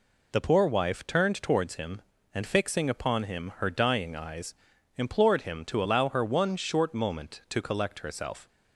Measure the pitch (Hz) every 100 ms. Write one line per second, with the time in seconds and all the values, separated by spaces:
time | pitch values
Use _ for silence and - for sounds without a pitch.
0 | _ _ _ 110 - 170 190 104 87 95
1 | - 165 190 196 - 117 87 - 80 92
2 | _ _ _ 95 101 - - - 147 120
3 | 127 113 101 87 87 - 98 87 120 123
4 | 82 78 80 80 85 - _ _ _ -
5 | 127 - 220 175 - 82 80 113 95 117
6 | 135 135 110 143 190 185 - 156 160 113
7 | 110 80 76 - _ 117 - 104 - -
8 | 78 - 71 - - _ _